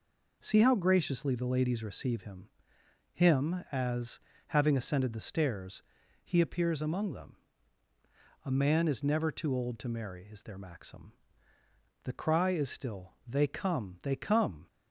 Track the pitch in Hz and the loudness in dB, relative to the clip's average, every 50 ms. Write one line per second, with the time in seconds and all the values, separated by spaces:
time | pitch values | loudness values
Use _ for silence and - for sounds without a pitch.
0 | _ _ _ _ _ _ _ _ - - - 214 220 262 262 202 165 185 185 185 | _ _ _ _ _ _ _ _ -4 2 4 6 6 6 4 4 4 4 4 4
1 | - - 135 - - 139 127 117 123 123 127 127 127 123 123 110 113 104 - - | 2 0 -4 -2 0 -2 -2 0 0 0 2 2 2 2 0 -2 -2 -4 -6 -2
2 | - 127 120 104 - 107 98 90 - - _ _ _ _ _ _ _ _ _ _ | -2 -2 -2 -2 -6 -10 -12 -12 -16 -18 _ _ _ _ _ _ _ _ _ _
3 | _ _ _ - 175 175 151 131 139 160 180 180 170 - - 131 127 123 120 123 | _ _ _ 4 4 6 6 4 2 -2 -2 -4 -6 -6 -4 -2 -2 -2 -2 -4
4 | 120 117 - - _ _ _ - _ _ - 147 139 151 143 131 - - 151 139 | -4 -8 -10 -14 _ _ _ -20 _ _ 0 2 4 4 2 2 2 0 0 0
5 | 131 123 110 113 - - - 165 156 135 110 98 92 92 - - _ _ _ _ | 0 0 -2 -6 -8 -4 -2 0 0 0 0 -2 -6 -10 -12 -14 _ _ _ _
6 | _ _ _ _ _ - - 170 165 165 - 175 170 170 165 139 156 151 165 190 | _ _ _ _ _ 0 2 2 2 2 0 -2 0 0 0 -2 -2 -4 -2 -2
7 | 214 190 123 90 73 69 - _ _ _ _ _ _ _ _ _ _ _ _ _ | -4 -4 -6 -8 -12 -14 -18 _ _ _ _ _ _ _ _ _ _ _ _ _
8 | _ _ _ _ - - _ _ _ 135 131 135 139 147 156 160 170 160 135 - | _ _ _ _ -20 -20 _ _ _ -2 0 2 4 4 4 4 2 2 0 0
9 | - 143 147 156 160 156 143 - - 151 131 127 123 123 120 - - 120 117 117 | 0 0 0 2 0 -2 -2 0 -2 0 0 0 -2 -4 -6 -4 -4 -4 -4 -4
10 | 110 98 90 90 90 101 107 104 - - 98 95 98 92 85 - - - - - | -4 -6 -8 -10 -12 -14 -14 -12 -10 -10 -10 -10 -10 -12 -12 -14 -14 -16 -16 -16
11 | 82 104 _ _ _ _ _ _ _ _ _ _ _ _ _ _ _ _ _ _ | -18 -18 _ _ _ _ _ _ _ _ _ _ _ _ _ _ _ _ _ _
12 | _ 127 - - - 160 156 165 185 185 185 160 143 127 - - - 120 107 95 | _ -8 -8 -2 0 2 2 4 4 2 2 2 0 -2 -2 -6 -6 -6 -6 -6
13 | 92 - _ _ _ 120 120 139 147 139 - - - 190 175 131 107 92 90 - | -10 -14 _ _ _ -2 2 2 2 2 0 -2 0 0 0 0 -2 -4 -10 -8
14 | - 139 139 - - - 208 233 208 120 82 76 85 _ _ _ _ _ | -4 -4 -4 -4 0 2 2 2 2 0 -2 -8 -14 _ _ _ _ _